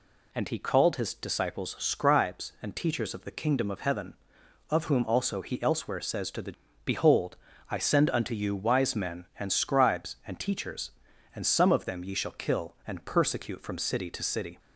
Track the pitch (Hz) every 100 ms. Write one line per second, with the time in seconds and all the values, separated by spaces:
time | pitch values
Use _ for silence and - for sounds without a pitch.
0 | _ _ _ 127 107 107 - 135 165 -
1 | 110 - 104 - 90 - 92 - - -
2 | 143 147 92 95 - _ 104 - 170 151
3 | 107 92 - - 151 139 104 98 139 113
4 | 92 - _ _ - _ _ 160 156 135
5 | - 123 - 101 - - 120 160 - 92
6 | - 104 95 - 98 - _ _ - -
7 | 160 120 90 - - - - 104 - 143
8 | 147 120 113 107 104 98 104 131 131 107
9 | 90 87 92 - 101 - - 135 123 90
10 | - - - 92 - 196 90 - - _
11 | _ - _ - 98 - 190 139 - 90
12 | 92 95 90 - - 110 85 _ - 90
13 | - 175 - - - 95 - 87 - 131
14 | 90 - - 110 87 90 _